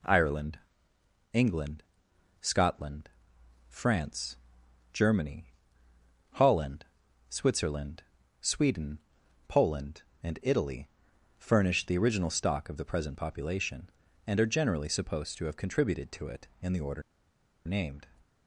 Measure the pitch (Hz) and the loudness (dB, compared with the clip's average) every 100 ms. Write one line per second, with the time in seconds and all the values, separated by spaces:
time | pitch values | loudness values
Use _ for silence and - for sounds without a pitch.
0 | - 95 76 73 76 - _ _ _ _ | 6 6 6 0 -4 -8 _ _ _ _
1 | _ _ _ 113 123 82 73 78 _ _ | _ _ _ 2 2 2 -4 -8 _ _
2 | _ _ _ _ - - 90 - 73 73 | _ _ _ _ -2 2 2 2 -10 -10
3 | - _ _ _ - _ - - 123 101 | -14 _ _ _ -20 _ -20 -2 0 0
4 | 73 - - - - - _ _ _ - | -2 -8 -10 -12 -20 -20 _ _ _ 2
5 | 110 107 73 76 - _ _ _ _ _ | 4 4 0 -8 -16 _ _ _ _ _
6 | _ _ _ - 135 92 71 69 - _ | _ _ _ 4 4 6 0 -8 -16 _
7 | _ _ _ - 135 - 80 73 73 78 | _ _ _ 0 2 2 -2 -2 -6 -10
8 | _ _ _ _ - - 143 90 73 76 | _ _ _ _ -6 2 2 2 -4 -8
9 | _ _ _ _ - - 98 73 71 - | _ _ _ _ 0 4 4 0 -8 -12
10 | _ _ 85 78 127 131 71 64 - _ | _ _ -6 -4 0 0 0 -8 -12 _
11 | _ _ _ _ - 113 95 90 - 90 | _ _ _ _ 2 4 4 2 0 2
12 | 117 107 82 - 92 73 - 73 73 87 | 2 2 0 0 -2 -2 -6 -8 -4 -4
13 | 76 67 80 - 73 95 - 131 92 _ | -4 -6 -6 -6 -4 -4 -4 -8 -16 _
14 | _ _ - 101 110 151 143 80 76 - | _ _ -2 0 2 2 0 0 -2 -4
15 | 90 78 73 - 80 - 98 - 127 76 | -4 -4 -6 -6 -6 -4 -4 0 0 0
16 | 67 - 71 - - _ 90 92 71 71 | -6 -10 -10 -10 -16 _ -2 -2 -2 -6
17 | - _ _ _ _ _ 82 101 80 69 | -10 _ _ _ _ _ -4 -4 -4 -8
18 | - - _ _ | -16 -20 _ _